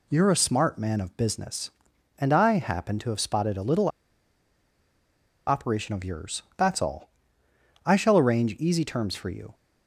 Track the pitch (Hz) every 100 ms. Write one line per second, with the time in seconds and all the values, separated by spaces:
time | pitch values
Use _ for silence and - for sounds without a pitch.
0 | _ 147 202 170 - 127 160 - 107 110
1 | 90 - 113 - 98 - - _ _ _
2 | _ _ 139 151 220 208 117 87 - 104
3 | 120 104 - 107 107 98 104 175 202 _
4 | _ _ _ _ _ _ _ _ _ _
5 | _ _ _ _ - 139 131 107 - 101
6 | 92 80 85 - _ - 190 - 73 -
7 | - _ _ _ _ _ _ _ - 196
8 | 220 202 123 117 117 - 160 170 151 123
9 | 104 - 95 107 104 - _ _